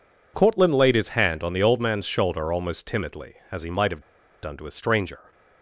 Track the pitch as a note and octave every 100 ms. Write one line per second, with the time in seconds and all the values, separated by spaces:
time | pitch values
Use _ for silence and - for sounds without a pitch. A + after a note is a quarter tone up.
0 | _ _ _ - G3+ F#3+ F3+ C3+ C3 A#2+
1 | G2+ A#2+ F#2+ D#2+ E2+ F2+ G#2+ A#2+ A#2 G#2+
2 | - - F#2+ D#2+ D#2 F2 F2+ E2 - A2+
3 | D#2+ D#2 B1+ - _ F#2 E2 F2+ G#2 D#2+
4 | _ _ _ _ D2+ C#2+ D2+ - - A2
5 | F2+ - - _ _ _